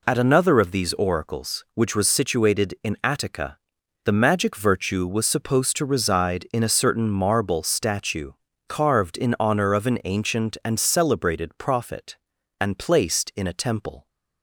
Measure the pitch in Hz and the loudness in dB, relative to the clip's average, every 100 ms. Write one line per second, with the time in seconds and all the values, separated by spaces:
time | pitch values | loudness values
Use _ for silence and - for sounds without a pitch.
0 | - 120 123 156 180 131 92 95 87 - | 0 2 4 6 6 4 4 0 -2 -2
1 | 98 82 - 73 64 - _ - 113 107 | 0 0 -4 -10 -8 -10 _ -2 0 2
2 | 98 - - 120 107 98 95 - 110 104 | 0 0 0 2 2 4 -2 -2 -6 -2
3 | 123 143 110 - 69 - _ _ _ _ | -4 -4 -6 -6 -8 -10 _ _ _ _
4 | - 104 123 180 226 - 101 92 - 95 | 0 4 4 2 -2 0 2 2 0 -2
5 | 90 104 - 147 - 131 131 - 139 135 | -2 -2 -2 -2 0 0 0 -4 -2 0
6 | 107 92 90 90 - 117 113 - 127 113 | 2 2 2 -2 -4 -2 0 2 2 2
7 | 113 98 95 113 95 82 - - 113 101 | 0 0 2 0 0 -2 -2 -2 -2 -4
8 | - 82 69 - _ _ _ - 151 123 | -4 -6 -8 -14 _ _ _ -2 2 2
9 | 90 - 123 120 110 104 98 104 117 120 | 0 -2 -2 0 0 2 2 0 0 -4
10 | 90 101 107 117 110 - 113 110 - - | -2 -2 -2 -2 -4 -6 -4 -2 0 0
11 | 165 101 90 78 82 _ - 123 - - | 0 2 0 -2 -8 _ -2 -2 -4 -12
12 | - - _ _ _ _ 101 98 - 170 | -14 -20 _ _ _ _ -2 -2 2 2
13 | 90 - - - 92 87 127 110 - - | 2 -2 -4 -6 -6 -4 -4 -4 -6 -14
14 | _ _ _ _ | _ _ _ _